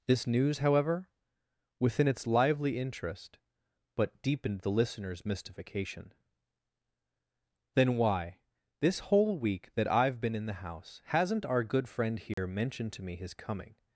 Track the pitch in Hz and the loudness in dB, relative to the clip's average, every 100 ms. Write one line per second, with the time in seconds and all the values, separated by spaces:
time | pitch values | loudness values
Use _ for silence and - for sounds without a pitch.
0 | - 127 127 120 139 147 143 143 147 175 | 2 2 2 2 2 2 4 4 2 -2
1 | 185 _ _ _ _ _ _ _ 123 - | -6 _ _ _ _ _ _ _ 0 4
2 | 143 127 120 113 135 147 143 120 131 123 | 2 2 2 4 4 2 0 -2 -6 -6
3 | 85 - - _ _ _ _ _ _ - | -8 -8 -16 _ _ _ _ _ _ -2
4 | 104 _ 135 143 - 101 101 104 120 - | -2 _ -2 -2 -2 -2 0 2 2 -2
5 | 98 90 104 98 - - - 101 95 - | -8 -6 -4 -6 -6 -14 -8 -6 -6 -8
6 | - _ _ _ _ _ _ _ _ _ | -16 _ _ _ _ _ _ _ _ _
7 | _ _ _ _ _ _ _ - 127 120 | _ _ _ _ _ _ _ 2 4 4
8 | 113 92 87 - _ _ _ _ 165 185 | 2 2 -4 -12 _ _ _ _ 0 0
9 | - 202 214 180 110 95 - - 107 110 | 2 2 2 0 0 -2 -4 -2 2 4
10 | 131 123 117 110 107 95 92 82 - - | 2 0 -4 -2 -6 -8 -10 -10 -14 -20
11 | - 156 180 220 135 127 110 131 131 - | -2 0 0 -2 0 0 2 -2 -2 -2
12 | 113 110 - 98 92 95 123 - 113 - | -2 -2 -6 -4 -4 -2 -4 -4 -8 -6
13 | 92 87 92 - - 101 - - _ | -10 -8 -10 -10 -8 -8 -8 -20 _